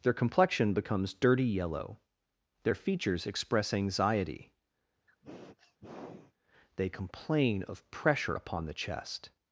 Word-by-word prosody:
Their 125 - +4
complexion 120 - +4
becomes 95 -2 -1
dirty 125 +6 +5
yellow, 90 - -3 0.7
their - - +2
features 105 - -1
express 105 +1 0
anxiety, 100 0 0 2.2
they 95 0 -1
complain 105 - 0
of - - -13
pressure - - +1
upon 80 - -6
the 75 - -8
chest. - - -7
105 Hz, 100 wpm, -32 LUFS, 95-125 Hz, 2.2 s, dirty